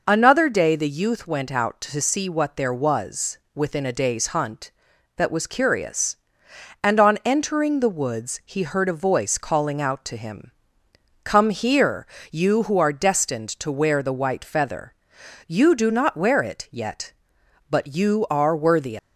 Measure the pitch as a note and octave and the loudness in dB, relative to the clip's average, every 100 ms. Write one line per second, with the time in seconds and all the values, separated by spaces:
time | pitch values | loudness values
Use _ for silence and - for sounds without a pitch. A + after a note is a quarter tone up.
0 | - G#3+ A#3+ C#4 D#4+ G3+ D#3+ D#3 D3+ C#3+ | 2 6 6 6 4 4 2 2 -2 -2
1 | G#3 A#3+ - D3 B2+ C3 A#2 - - D3 | -4 -4 -4 -6 -2 -2 -2 -4 -8 -4
2 | - G3+ F#3+ D#3+ C#3+ - C3 B2 D3+ C3+ | -2 -2 -4 -2 -2 -2 -4 0 0 0
3 | F2+ - - - _ - D3 D3 C3+ B2 | -4 -8 -8 -8 _ -6 -4 -2 -4 -2
4 | C3 A2+ - E3 A#2+ A2 - _ _ _ | -2 0 -2 -2 -4 -8 -18 _ _ _
5 | _ - F3 E3 - - B3+ A2+ D#2 - | _ -4 -2 -2 -6 -2 0 0 -4 -6
6 | - - _ _ _ - - - G3+ G#3+ | -6 -6 _ _ _ -20 -20 -2 2 6
7 | G#3 G#3 A#3 C#4+ D4 D4+ D4+ D4 A#3+ E3 | 6 4 0 0 0 -2 0 0 0 0
8 | C3 A2+ A#2+ - - G3 E3+ F#3+ F#3 D#3+ | -4 -4 -8 -12 -8 -6 -4 0 -2 0
9 | F#3+ E3 G2+ - - D#3 D3 C#3+ C#3 C3+ | 2 2 0 -4 0 0 0 -2 -4 -4
10 | - A2+ A2+ G#2 - _ _ _ _ _ | -8 -10 -10 -12 -16 _ _ _ _ _
11 | _ _ - G#3 G#3+ F#3+ A#3 C#4 F3 G2 | _ _ 2 4 4 0 2 4 2 0
12 | - - - D#3 F#3 G#3+ G#3 G3 D3+ C#3+ | -10 -20 -12 -2 2 2 2 2 2 2
13 | F#3+ F#3 - A#2+ A2 - D#3 C#3 D#3 C#3+ | 0 2 -2 -4 -8 -8 -6 0 2 2
14 | C3+ C3 C3+ B2+ - D#3+ C#3 F#2 - _ | 0 -2 -2 -4 -4 -2 -2 -4 -12 _
15 | _ - - - - E3 D#4 C4+ A3 A3+ | _ -20 -20 -20 -6 4 4 4 2 2
16 | D4+ - G3 C4+ A2+ - - A#2+ G#2+ - | 0 0 2 2 0 -8 -12 -8 -8 -8
17 | - _ _ _ _ _ _ D3 D3 C#3+ | -16 _ _ _ _ _ _ -4 -2 -2
18 | G#3 G#3+ - D3 D3 E3 D#3+ E3 C3 G#2+ | 0 0 0 2 2 2 2 2 0 -10
19 | _ | _